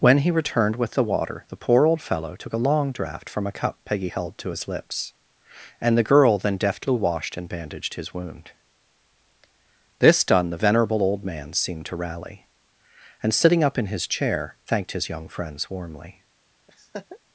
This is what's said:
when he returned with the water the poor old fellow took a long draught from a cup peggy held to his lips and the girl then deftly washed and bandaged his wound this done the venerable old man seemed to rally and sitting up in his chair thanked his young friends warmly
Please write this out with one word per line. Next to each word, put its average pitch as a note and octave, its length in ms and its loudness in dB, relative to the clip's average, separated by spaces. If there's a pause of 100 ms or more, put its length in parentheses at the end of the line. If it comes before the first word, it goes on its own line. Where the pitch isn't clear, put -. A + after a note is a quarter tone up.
when C3 160 8
he D3 140 2
returned A#2+ 460 0
with A#2+ 160 -2
the C3 100 2
water F2+ 460 -2
the - 120 -14
poor B2+ 240 6
old D#3+ 160 2
fellow D#2+ 340 -4
took - 200 -10
a A#2 100 -2
long C#3+ 300 0
draught D#2 360 -6
from G2+ 160 -4
a G2+ 60 -2
cup - 320 -4
peggy F#2+ 240 -2
held F2+ 320 -4
to F#2+ 140 -8
his E2+ 180 -8
lips - 460 -8 (680)
and A#2 180 2
the A#2 60 4
girl C3 340 6
then G2+ 200 -2
deftly G2+ 360 0
washed E2+ 440 -2
and F2+ 100 -8
bandaged E2+ 460 -8
his - 200 -10
wound E2+ 380 -10 (1500)
this D#3 260 6
done F2+ 240 2
the F2 160 -2
venerable A2 360 2
old G2 220 0
man D#2+ 300 -8
seemed D#2+ 320 -6
to - 100 -8
rally E2+ 540 -8 (760)
and A2 100 2
sitting E3+ 300 6
up C#3 160 2
in A2 60 0
his F#2+ 200 -4
chair E2+ 520 -4 (100)
thanked G#2 240 -2
his - 160 -4
young D#2+ 220 -8
friends D#2 420 -8
warmly F2 520 -12 (1120)